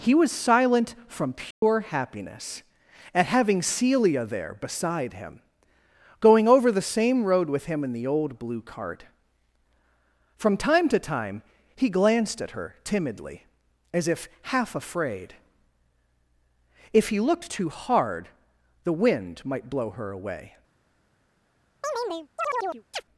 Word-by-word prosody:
He 245 +4 +5
was 320 -5 +5
silent 240 -1 +4
from 175 - -5
pure 220 +10 0
happiness 130 - -7 0.5
at 180 0 +4
having 215 -7 +3
Celia 205 - +3
there 110 - -8
beside - - -4
him, - - -15 0.8
going 220 0 +8
over 250 0 +8
the 195 -4 0
same 235 +6 +2
road 185 -5 +2
with 140 0 -2
him 155 -3 -3
in 130 -3 -4
the 120 +2 -6
old 145 -3 -2
blue 120 -2 -7
cart. - - -11 1.3
From 210 -2 +3
time 320 - +4
to 215 -7 +2
time 110 - -6 0.3
he 260 0 +1
glanced 220 +3 +3
at - - -7
her - - -10
timidly 205 -7 -5 0.5
as 175 0 -1
if 165 - -2
half 255 -4 -1
afraid 135 - -5 1.6
if 215 -2 +5
he 210 -2 0
looked 340 +8 0
too 185 -6 -3
hard 145 - -1 0.5
the 175 - 0
wind 155 - 0
might 130 -2 -6
blow 135 -6 -3
her 105 -3 -10
away. 95 -1 -11
190 Hz, 125 wpm, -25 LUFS, -, 1.6 s, going